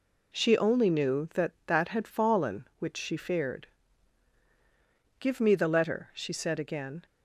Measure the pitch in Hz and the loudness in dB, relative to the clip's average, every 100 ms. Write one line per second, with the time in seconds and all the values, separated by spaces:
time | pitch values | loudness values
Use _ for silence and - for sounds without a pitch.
0 | _ _ _ - 240 220 208 247 214 156 | _ _ _ -4 2 4 4 4 4 4
1 | 135 135 160 - 170 _ - 160 170 226 | 2 0 -2 -2 -4 _ 0 0 2 -4
2 | - - 220 214 131 98 - _ 160 - | -6 0 2 2 0 -6 -12 _ -8 -8
3 | - 160 - 180 135 - - _ _ _ | -8 -8 -2 -2 -2 -6 -14 _ _ _
4 | _ _ _ _ _ _ _ _ _ _ | _ _ _ _ _ _ _ _ _ _
5 | _ _ 262 254 220 190 165 165 160 - | _ _ -4 2 4 4 4 2 0 -4
6 | - - - - 175 156 143 151 135 156 | -10 -14 -10 -6 -4 -4 -4 -8 -8 -12
7 | _ _ | _ _